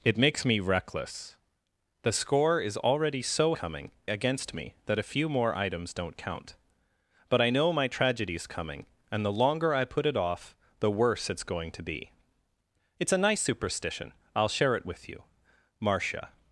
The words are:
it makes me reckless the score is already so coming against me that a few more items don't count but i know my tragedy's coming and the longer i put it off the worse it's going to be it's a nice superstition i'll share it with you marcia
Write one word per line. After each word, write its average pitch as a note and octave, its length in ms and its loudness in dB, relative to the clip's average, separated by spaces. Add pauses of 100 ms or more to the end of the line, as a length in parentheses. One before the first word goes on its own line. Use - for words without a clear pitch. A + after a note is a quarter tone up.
it A2 140 4
makes C#3 280 2
me A2+ 140 4
reckless - 760 -2 (640)
the A#2 100 2
score D3+ 480 2
is G2+ 160 -2
already C#3+ 460 2
so D#3+ 320 4
coming D#2+ 380 -4 (160)
against B2 460 -2
me D2 220 -8 (100)
that G#2+ 140 0
a - 140 -6
few D3+ 180 0
more A#2 240 2
items F2 400 -4
don't E2+ 240 -6
count - 380 -10 (760)
but B2 100 4
i A#2+ 80 4
know D3 240 2
my C#3 160 0
tragedy's A2+ 580 -2
coming D#2 380 -8 (260)
and G#2+ 140 -2
the G2+ 80 2
longer D3+ 400 2
i C3 120 0
put D3 200 -4
it C3+ 140 0
off F2 360 -4 (240)
the G#2+ 120 2
worse G#2+ 400 0
it's F2+ 240 -6
going E2 160 -6
to - 120 -12
be E2 280 -8 (880)
it's F3+ 140 0
a F#3 120 2
nice G#3+ 160 2
superstition - 760 -4 (220)
i'll G#2+ 140 4
share C3 260 2
it - 120 -2
with - 220 -10
you - 140 -14 (580)
marcia - 500 0 (220)